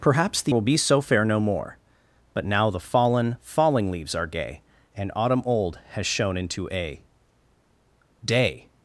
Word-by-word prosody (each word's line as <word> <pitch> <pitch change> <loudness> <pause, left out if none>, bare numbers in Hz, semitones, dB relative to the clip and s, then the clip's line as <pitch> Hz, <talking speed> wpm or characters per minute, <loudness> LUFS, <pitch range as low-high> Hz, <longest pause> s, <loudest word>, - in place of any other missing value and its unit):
Perhaps 165 +7 +3
the - - -1
will 115 - +3
be 135 +9 +3
so 140 -2 +5
fair 110 -6 +3
no 105 -1 +2
more, 105 -3 -2 0.6
But - - -4
now 105 +2 +2
the 90 - -5
fallen, 120 +4 +2
falling 135 -11 +2
leaves 80 -5 -6
are - - -2
gay, - - -7 0.3
And 100 -1 -6
autumn 125 +3 +1
old 105 -9 -1
has - - -5
shone 95 -2 0
into 90 0 -5
a 85 -7 -5 1.2
Day! - - +1
110 Hz, 165 wpm, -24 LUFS, 95-125 Hz, 1.2 s, so